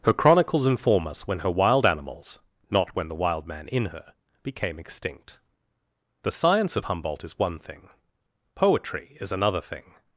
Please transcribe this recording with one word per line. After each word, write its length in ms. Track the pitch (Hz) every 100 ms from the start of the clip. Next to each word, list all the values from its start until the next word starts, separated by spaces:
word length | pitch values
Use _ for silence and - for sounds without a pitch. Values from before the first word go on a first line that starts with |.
Her 100 | -
chronicles 520 | - 147 175 165 156
inform 400 | 131 123 - 101
us 220 | 78 73 -
when 120 | 92
her 120 | 90
wild 340 | 87 98 135
animals, 540 | 110 78 69 - - - _ _ _
not 240 | 98 90
when 120 | - 80
the 80 |
wild 320 | 80 87 80 80
man 200 | 78 76
in 200 | 127 101
her, 260 | 80 - _ _ _
became 360 | 139 - 95 80
extinct. 600 | 82 - - - - - _ _ _ _ _ _ _ _
The 100 | -
science 440 | - 165 202 202 104
of 100 |
Humboldt 400 | - 87 80 76
is 160 | 82 -
one 180 | 95 82
thing, 320 | - 73 - _ _ _ _ _ _
poetry 640 | - 202 165 - - - -
is 120 | 95
another 300 | 95 104 90
thing. 320 | - 69 _ _ _